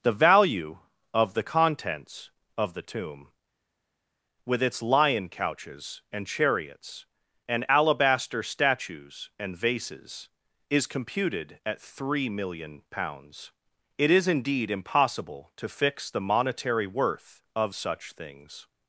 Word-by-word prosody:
The 115 -4 +4
value 140 - +6 0.3
of 110 -3 +2
the - - 0
contents 160 -2 -1 0.3
of - - -1
the - - -8
tomb, 70 -1 -10 1.1
with 125 0 0
its 125 -2 0
lion 130 -4 +4
couches 75 -3 -7
and 105 -1 -6
chariots - - -2 0.4
and 120 +1 -1
alabaster 140 -2 +4
statues 70 -1 -2
and 95 -4 -7
vases, 115 +5 -4 0.4
is 145 -3 +3
computed 135 - -4
at - - -4
three 135 -1 -3
million 85 -8 -8
pounds, 75 0 -8 0.4
It 145 +3 +4
is 185 +1 +6
indeed 140 - 0
impossible 95 -7 -1
to - - -7
fix 140 0 -2
the - - -3
monetary 115 +2 0
worth 95 - -3
of 110 -3 -1
such - - -6
things. 75 -1 -16
115 Hz, 120 wpm, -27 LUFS, 90-140 Hz, 1.1 s, value